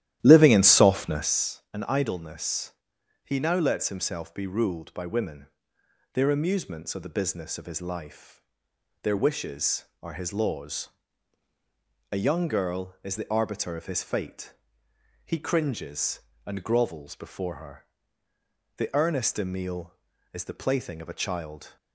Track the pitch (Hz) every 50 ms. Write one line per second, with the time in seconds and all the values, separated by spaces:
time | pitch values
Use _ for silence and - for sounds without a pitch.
0 | _ _ _ _ - 123 156 156 156 143 113 98 98 - - - 113 98 95 -
1 | - - 78 76 - - - - - - - - _ _ - 107 107 - 127 143
2 | 139 117 95 87 82 78 78 78 - - - - - - _ _ _ _ _ _
3 | _ _ _ _ _ _ 139 135 139 160 175 190 165 139 110 87 - - 101 92
4 | - - 95 85 82 - _ - 98 95 92 110 117 98 87 82 78 - _ 92
5 | 87 87 95 120 107 82 73 71 69 _ _ _ _ _ _ _ _ _ _ _
6 | _ _ _ 127 135 143 143 143 156 180 196 190 - - 87 78 78 - - 92
7 | 82 87 - 104 95 90 - 87 80 - - - 78 90 80 - 90 87 90 87
8 | 78 73 - - - - - _ _ _ _ _ _ _ _ _ _ _ _ _
9 | - 104 104 98 117 151 143 - - 80 71 73 - - - - - _ _ _
10 | - 85 80 85 90 87 98 104 110 98 80 71 71 76 - - - - _ _
11 | _ _ _ _ _ _ _ _ _ _ _ _ _ _ _ _ _ _ _ _
12 | _ _ 104 98 98 131 160 175 175 151 110 101 92 90 87 92 92 92 - _
13 | - 98 90 107 104 - 110 110 113 - 104 - - 90 85 82 - - 90 -
14 | - - - 110 82 73 - - - - - _ _ _ _ _ _ _ _ _
15 | _ _ _ _ _ - 170 151 - - - 165 151 143 117 - 87 71 73 -
16 | - - - - _ _ _ _ _ 98 101 98 90 - 117 120 120 - 85 78
17 | 71 71 - _ - - - - 95 90 82 76 78 71 71 - _ _ _ _
18 | _ _ _ _ _ _ _ _ _ _ _ _ _ _ _ - 120 - - 143
19 | 156 170 165 135 110 - - - 98 92 92 95 92 90 90 90 85 - _ _
20 | _ _ _ _ _ _ - 90 - - - - - 135 139 131 - - 85 82
21 | 80 76 85 - - 107 92 87 80 76 76 76 - - - _ _ _